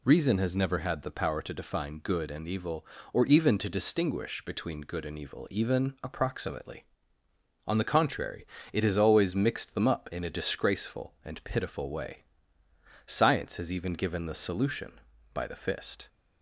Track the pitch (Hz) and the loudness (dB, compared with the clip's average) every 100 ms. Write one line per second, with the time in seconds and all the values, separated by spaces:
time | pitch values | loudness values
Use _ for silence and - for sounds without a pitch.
0 | 127 170 143 98 92 92 92 87 87 80 | 6 6 6 2 2 2 2 2 0 -4
1 | 78 - 87 78 - 76 - 87 73 78 | -6 -2 -2 -2 -4 -8 -4 -4 -4 -8
2 | - 87 76 73 82 95 87 80 - - | -2 -2 -2 -6 -6 -6 -4 -6 -8 -20
3 | - 120 123 151 156 104 101 95 - - | -2 0 6 6 6 2 0 0 0 0
4 | 170 82 - - - - 85 76 73 165 | -2 -2 -6 -10 -8 -8 -6 -8 -6 -8
5 | 76 76 71 - - 101 113 127 135 135 | -6 -10 -10 -12 -6 -2 2 2 0 -4
6 | 131 - 131 - - 69 - - _ _ | -12 -2 -2 -2 -8 -8 -12 -16 _ _
7 | _ _ _ _ _ _ - 110 - 151 | _ _ _ _ _ _ -2 0 4 2
8 | 156 - 58 50 - - - - 107 98 | 2 -2 -6 -8 -16 -20 -4 2 4 6
9 | 107 107 98 95 107 - - - 117 - | 8 8 6 4 2 0 -6 0 2 0
10 | - 87 87 - - - 101 98 - - | -4 -6 -6 -2 -2 0 0 0 -4 -8
11 | - _ - 80 - 120 92 - 69 76 | -12 _ -12 -10 -4 -4 -4 -6 -6 -6
12 | 67 - _ _ _ _ _ _ - - | -8 -14 _ _ _ _ _ _ -20 -20
13 | - - 113 123 - - 82 90 90 85 | -6 4 4 4 -2 -6 -4 -4 -4 -2
14 | 92 85 82 78 - 87 143 - - - | -2 -2 -4 -4 -4 -2 -2 -4 -10 -16
15 | - _ _ - - - - - - - | -20 _ _ -6 -6 -6 -6 -6 -6 -10
16 | - _ _ _ | -12 _ _ _